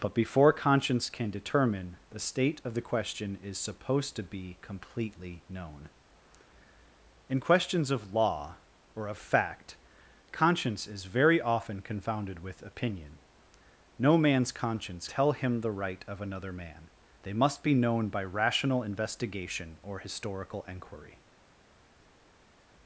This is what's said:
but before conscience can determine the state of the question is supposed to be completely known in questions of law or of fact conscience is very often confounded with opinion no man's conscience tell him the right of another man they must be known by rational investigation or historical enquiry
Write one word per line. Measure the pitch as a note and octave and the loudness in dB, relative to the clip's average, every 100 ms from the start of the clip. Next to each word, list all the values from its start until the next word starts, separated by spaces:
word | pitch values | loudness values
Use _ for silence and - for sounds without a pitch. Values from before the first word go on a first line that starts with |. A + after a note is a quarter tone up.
but | G2+ | 2
before | A#2 A2+ C3+ C#3+ | 2 2 8 6
conscience | - C#3+ C#3 - B2 - | 6 4 4 4 0 -2
can | - A2 | -4 -4
determine | G2 - C#3+ B2+ G2 F2+ F2 - | -4 0 2 4 0 -6 -12 -14
the | G#2+ | -10
state | - - C3+ D#3 | -6 0 0 0
of | B2+ | -4
the | A2+ | -4
question | - A#2 G#2 - G#2 G2 | -2 -2 -2 -6 -6 -6
is | G2 F#2+ | -8 -8
supposed | - - - C#3 C3+ | -8 -8 0 0 0
to | - | -8
be | F#2 G2 F#2 F2+ | -8 -8 -10 -12
completely | - F#2+ - - A2 F2 F2+ F2 - | -12 -12 -10 -6 -6 -6 -12 -12 -12
known | F#2 E2 D2 D2+ _ _ _ _ - - - - - - _ - _ - | -12 -12 -14 -18 _ _ _ _ -20 -20 -20 -20 -20 -20 _ -20 _ -4
in | C3 | -2
questions | - F3 - F3 C3+ | 4 4 4 0 2
of | C3 G2+ | 0 0
law | G#2+ A2 D#2 D2 - - _ _ | 2 4 2 -6 -14 -20 _ _
or | A2 G#2 | -10 -8
of | G#2+ | -8
fact | - B2 F2+ E2 - - - - - - _ | 2 2 2 -6 -18 -20 -20 -20 -20 -20 _
conscience | - D#3+ F3 B2 G2+ - | 2 4 4 0 -4 -8
is | G2+ | -10
very | F#2 A2 D3+ E3 | -2 4 6 6
often | A#2 A#2 - G2 | 4 0 0 -10
confounded | - G#2+ A2+ G#2+ G2 F2+ | -6 -4 -2 -2 -4 -6
with | F#2 - | -10 -12
opinion | G2+ - A#2+ F#2+ D2 D2+ _ _ _ - - _ _ - | -14 -4 -4 -4 -10 -18 _ _ _ -20 -20 _ _ 2
no | C3+ E3 | 4 6
man's | D3+ C3+ A#2+ | 6 4 2
conscience | - A#2 A2+ - F2 | -2 -2 -2 -6 -10
tell | - - C#3+ | -6 2 2
him | C#3 C3 A#2 | 2 0 0
the | A2+ | -2
right | G2+ G2 F#2+ - | -2 -4 -6 -10
of | G2 | -8
another | G2+ F#2+ F#2+ | -6 -6 -8
man | F2+ E2 D#2 D#2+ _ _ - | -10 -12 -14 -20 _ _ -12
they | F#2+ | -6
must | G#2 C#3 - | 2 2 2
be | D3+ | 2
known | C3+ A#2+ A#2 G#2+ | 4 4 2 0
by | G2+ | -2
rational | F#2+ G2 A2+ - C#3 B2+ | -4 2 2 4 0 0
investigation | G#2+ G2+ A2 - A2+ G2 F2 - E2 D#2+ | 0 -4 -4 -4 -6 -6 -8 -8 -10 -12
or | G2 G2 | -12 -10
historical | G2+ - G#2+ F#2+ F#2 G2+ - | -10 -8 -6 -8 -8 -10 -8
enquiry | F#2 - D2+ C#2 - _ _ _ _ _ _ _ _ - _ _ _ _ _ _ - | -12 -12 -16 -18 -20 _ _ _ _ _ _ _ _ -20 _ _ _ _ _ _ -20